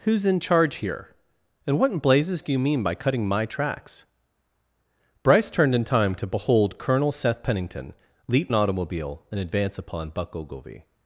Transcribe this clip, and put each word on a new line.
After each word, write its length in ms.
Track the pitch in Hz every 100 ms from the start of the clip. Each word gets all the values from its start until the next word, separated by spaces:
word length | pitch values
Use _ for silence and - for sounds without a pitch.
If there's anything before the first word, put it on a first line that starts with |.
"Who's 220 | - 220
in 140 | 196 185
charge 380 | - 170 160 -
here, 360 | 95 65 - _ _ _ _ _ -
and 120 | 147
what 120 | 269
in 80 | 185
blazes 420 | 139 135 160 175
do 100 | -
you 60 | 131
mean 240 | 135 147
by 140 | 92
cutting 320 | - 139 127 101
my 180 | 101
tracks?" 600 | 110 - 147 - - - _ _ _ _ _ _ _ _ _ _ _ _
Bryce 300 | 131 175 220
turned 240 | - 143
in 80 | 123
time 320 | 113 120 101
to 120 | 92 95
behold 520 | 107 - 117 101 -
Colonel 320 | - 131 147
Seth 320 | - 123 117
Pennington 500 | - 101 87 - 65 - _ _ -
leap 240 | 123 175
an 80 |
automobile 680 | 113 101 95 85 87 71 73 _
and 80 | 101
advance 380 | 90 101 98 -
upon 320 | - 87 80
Buck 260 | 87 85
Ogilvy. 520 | 85 73 67 64 52 _ _